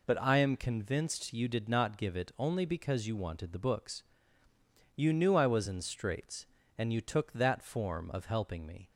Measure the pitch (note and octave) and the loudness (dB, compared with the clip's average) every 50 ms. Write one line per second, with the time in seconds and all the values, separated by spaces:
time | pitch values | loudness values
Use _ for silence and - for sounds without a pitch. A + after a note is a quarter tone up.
0 | _ - A#2+ F2 A2 C3 C3+ C#3+ C#3+ C#3 C3 - - B2+ A#2 A2+ G#2 G#2 C3 D3 | _ 0 0 2 6 6 8 8 8 6 4 0 0 -2 -2 -2 -2 0 0 0
1 | D#3+ D#3 - - - - - A2+ A#2+ B2 A#2 A#2 G#2 A2 A#2+ A#2+ A#2+ G#2 G#2+ - | 0 -2 -4 -6 -6 -8 -2 -2 -2 0 0 -2 0 2 2 2 2 0 -2 -2
2 | A2 G2 F2 F#2 F2 - - - B2+ D#3 F3 F#3 F#3 D#3 F3 E3 - C#3+ C#3 A#2+ | -4 -2 -2 -2 -6 -6 -4 -4 -2 0 0 0 0 -2 -2 -4 0 -2 0 0
3 | G#2 A2 A2+ G2+ F#2 E2 D#2+ - F#2 E2+ E2+ F2+ G2+ C3 A2+ - _ - - - | 0 -2 -2 -2 -2 -4 -4 -6 -8 -8 -8 -2 0 0 0 0 _ -12 -14 -14
4 | _ _ _ _ _ _ _ _ _ _ _ _ _ _ _ - _ _ _ - | _ _ _ _ _ _ _ _ _ _ _ _ _ _ _ -20 _ _ _ 0
5 | C#3+ D#3 D#3 D#3+ F3 F#3+ G3 E3 C#3 B2 A#2 A2 G2 G2 F#2 F2+ F2 - - - | 2 2 4 4 4 4 6 6 6 4 4 2 0 -2 -6 -6 -6 -8 -8 -4
6 | - G2+ E2 - - - - - - _ _ _ _ _ _ - A2+ A#2 A2+ A2+ | -2 -2 -2 -4 -8 -12 -14 -14 -14 _ _ _ _ _ _ -4 -2 0 -2 -2
7 | - - - D#3 D3 - - A#2 B2 C3 B2+ - - - - A#2+ G#2 F#2 E2 E2 | -2 0 -2 -2 -2 -2 -2 0 2 2 2 0 -6 -8 -4 -4 -2 -2 -2 -4
8 | E2+ E2+ F2 F#2+ - - A2+ A2+ G2+ - F2+ E2+ D#2+ D#2 F2 F#2+ F#2 _ _ | -6 -6 -6 -8 -4 -2 -2 -2 -2 -2 -6 -8 -8 -10 -12 -14 -18 _ _